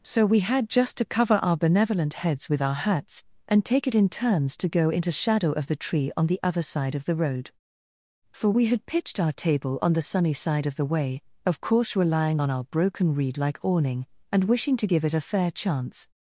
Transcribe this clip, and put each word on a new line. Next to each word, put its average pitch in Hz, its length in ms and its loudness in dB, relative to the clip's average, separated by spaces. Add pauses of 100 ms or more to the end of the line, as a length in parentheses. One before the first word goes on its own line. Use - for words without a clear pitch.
So 220 220 2
we 208 160 4
had 226 280 -2
just - 280 2
to 233 80 0
cover 220 360 2
our 170 160 2
benevolent 175 580 2
heads 151 340 -2
with 143 120 0
our 139 120 0
hats, 151 500 -2 (240)
and 208 180 4
take 269 220 0
it 226 80 -2
in 202 140 4
turns 170 480 0
to 180 120 -2
go 160 200 2
into 170 220 0
shadow 202 420 0
of 151 140 -4
the 156 80 -2
tree 143 400 -2
on 160 120 0
the 180 160 0
other 175 180 -2
side 135 340 -4
of 143 100 -6
the 170 100 -2
road. 135 360 -4 (800)
For - 180 0
we 233 180 2
had 226 180 0
pitched - 340 -4
our 160 140 0
table 139 480 -2
on 170 120 2
the 160 80 2
sunny 170 320 0
side 147 320 -2
of 143 100 -2
the 147 100 -2
way, 139 360 -2 (240)
of 175 140 0
course, 226 360 0
relying 160 440 2
on 143 120 0
our 127 140 -4
broken 170 500 0
reed 135 220 -2
like 143 260 -2
awning, 143 420 0 (260)
and 190 120 2
wishing 240 340 0
to 214 100 -2
give 165 200 0
it 151 80 0
a 156 80 0
fair 180 280 -2
chance. 139 600 -4 (180)